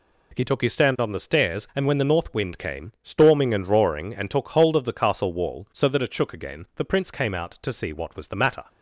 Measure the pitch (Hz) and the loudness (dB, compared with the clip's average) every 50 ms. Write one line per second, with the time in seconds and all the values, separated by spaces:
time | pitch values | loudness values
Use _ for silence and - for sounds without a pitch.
0 | _ _ _ _ _ _ - - 123 - 139 127 - 117 - - 151 139 131 - | _ _ _ _ _ _ -6 -6 -2 -2 0 0 0 -2 2 2 2 2 2 0
1 | 120 107 101 90 - - - 151 123 87 82 104 - - _ 139 139 139 143 139 | -2 -4 -2 -6 -4 0 2 2 2 2 0 -6 -8 -6 _ -2 0 0 0 0
2 | 135 139 151 165 - - - 110 101 90 82 _ - 82 69 69 78 110 _ _ | 2 2 2 2 0 -2 -4 -4 -4 -4 -6 _ -8 -8 -8 -8 -12 -16 _ _
3 | _ - - - 151 156 156 143 139 123 110 98 92 90 104 110 107 87 76 76 | _ -8 4 8 8 8 8 6 4 2 2 0 2 4 4 4 6 4 2 -2
4 | 78 101 117 95 98 98 - 139 - - - 151 165 160 156 151 123 120 - - | -6 -8 -8 -8 -8 -2 -2 -4 -4 0 4 4 4 6 4 0 -2 -2 -4 0
5 | 120 107 98 - 104 92 85 87 87 76 64 71 101 _ _ - - 139 131 139 | 0 0 2 0 -2 -2 -2 -2 -4 -4 -4 -8 -14 _ _ 0 0 0 2 0
6 | 127 - - - 147 - - 78 71 67 69 78 - _ _ - 151 - - 190 | -2 -4 -2 -4 -4 -4 -4 -12 -12 -12 -12 -14 -16 _ _ -8 -4 -2 -2 -2
7 | 185 - - - 135 110 92 87 85 87 - - - 143 123 - - 82 76 76 | -2 -4 -4 -4 -4 -2 -2 -4 -6 -8 -12 -10 -8 -6 -4 -4 -6 -6 -6 -8
8 | 82 82 - - 90 - - 98 127 131 - - - _ _ _ | -8 -8 -8 -12 -10 -8 -2 -2 -2 -2 -2 -6 -18 _ _ _